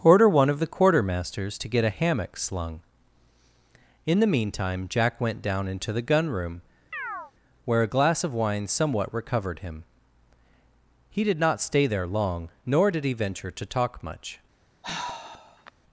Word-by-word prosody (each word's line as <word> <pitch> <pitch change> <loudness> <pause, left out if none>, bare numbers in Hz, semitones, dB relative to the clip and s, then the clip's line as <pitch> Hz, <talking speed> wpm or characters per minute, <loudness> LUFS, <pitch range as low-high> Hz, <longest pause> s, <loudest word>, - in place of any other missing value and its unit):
Order 185 +7 +10
one 145 -9 +6
of 145 0 0
the 165 - 0
quartermasters 100 - +2
to - - -6
get 120 -2 +1
a 110 - +3
hammock 165 - -1
slung." 85 -3 -5 1.3
In 170 +6 +4
the 225 - +6
meantime 95 - -1
Jack 115 +6 +1
went 115 -2 -3
down 95 -1 -2
into 95 +2 -5
the 115 +2 -2
gun 155 +5 +2
room, 90 - -5 1.0
where 115 -1 +3
a 115 - +2
glass 140 - +3
of 170 -7 -3
wine 105 -3 -1
somewhat 110 -6 0
recovered 115 - -3
him. 85 -4 -12 1.2
He 210 - -1
did 200 -7 +1
not 160 -1 +2
stay 140 -1 +3
there 100 -7 -2
long, 90 -3 -3 0.2
nor 170 +11 +4
did 160 -6 -3
he 135 -2 0
venture 95 -5 -5
to - - -9
talk 125 +5 -3
much. - - -11
115 Hz, 155 wpm, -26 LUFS, 95-150 Hz, 1.3 s, Order